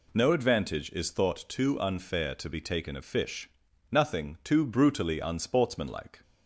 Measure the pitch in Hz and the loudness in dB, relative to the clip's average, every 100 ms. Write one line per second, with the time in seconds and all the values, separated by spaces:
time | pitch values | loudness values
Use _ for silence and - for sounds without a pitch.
0 | _ 107 127 165 123 113 92 78 71 - | _ 2 4 4 4 2 2 -4 -4 -6
1 | 82 - 95 - - - 135 143 98 92 | -4 2 0 0 -8 -2 0 0 -2 -2
2 | - 90 73 65 85 78 - 85 78 69 | -4 -4 -2 -6 -8 -8 -4 -4 -4 -10
3 | - 120 - - - _ _ _ _ 147 | -4 -4 -4 -8 -14 _ _ _ _ 0
4 | 147 85 73 80 - 151 143 110 143 139 | 0 -2 -6 -12 2 2 2 4 4 4
5 | 85 78 82 85 - 127 120 - 71 52 | -2 0 -2 -4 0 2 2 -2 -8 -8
6 | - - _ _ | -12 -20 _ _